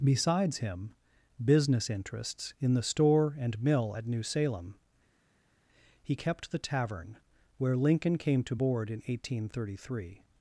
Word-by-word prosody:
Besides 165 +5 +3
him 100 -2 -7 0.5
business 140 -3 +5
interests 115 +1 -7
in 130 -3 +3
the 125 -2 +2
store 150 +3 +4
and 120 -3 -4
mill 125 -7 +2
at 115 +1 -8
New 120 -2 -2
Salem, 110 - -2 1.3
he 145 - -2
kept 165 +4 -3
the 170 - -1
tavern 110 - -5 0.4
where 130 -1 +1
Lincoln 165 +5 +3
came 140 -5 +1
to 125 - -4
board 125 -3 0
in 110 -1 -7
eighteen 120 -2 -4
thirty 100 -5 -8
three. 100 -5 -9
125 Hz, 145 wpm, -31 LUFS, 110-145 Hz, 1.3 s, business